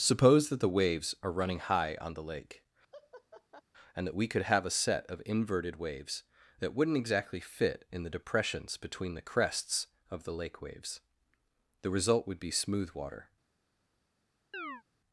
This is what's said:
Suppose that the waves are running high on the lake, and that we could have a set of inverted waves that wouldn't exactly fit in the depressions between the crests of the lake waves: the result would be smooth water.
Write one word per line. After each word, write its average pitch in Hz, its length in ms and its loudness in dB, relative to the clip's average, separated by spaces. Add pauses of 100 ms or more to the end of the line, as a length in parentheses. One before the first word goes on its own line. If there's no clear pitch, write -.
Suppose 139 460 8
that 131 100 -4
the 110 80 4
waves 90 540 2
are 95 100 -2
running 92 280 0
high 82 420 0
on 82 140 -8
the 85 80 -8
lake, 78 420 -10 (1300)
and 92 100 -4
that 90 100 -4
we 107 120 0
could 98 160 0
have 98 220 4
a 90 60 -4
set - 380 0
of - 160 -10
inverted 98 520 0
waves 73 480 -8 (340)
that 92 160 -4
wouldn't 156 220 2
exactly 107 420 0
fit - 540 -2
in 87 100 -4
the 82 80 -6
depressions - 680 -2
between - 380 -8
the 78 60 -10
crests - 680 -2 (240)
of 87 140 -10
the 85 80 -6
lake 85 280 -8
waves: - 380 -12 (840)
the 95 80 -2
result 98 360 4
would 92 140 -6
be 85 100 -6
smooth 98 400 -2
water. 71 400 -10 (1800)